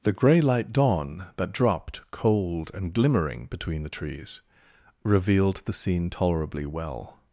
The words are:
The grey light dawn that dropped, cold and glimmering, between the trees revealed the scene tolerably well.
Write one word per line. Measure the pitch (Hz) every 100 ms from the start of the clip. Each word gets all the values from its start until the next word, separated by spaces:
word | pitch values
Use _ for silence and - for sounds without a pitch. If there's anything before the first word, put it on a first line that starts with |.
The | 110
grey | 98 127 170
light | 147 123 110
dawn | 123 139 87 71 82 95 -
that | 92
dropped, | - 123 85 - - _
cold | - 113 107 90 82 80
and | - 92
glimmering, | 92 135 120 76 57 64
between | 82 - 78
the | 76
trees | - 76 71 - - _ _ _ _ _ _
revealed | 104 101 92 98 98 95
the | -
scene | - - 87 87
tolerably | - 90 82 76 73 73
well. | 80 80 62 - - _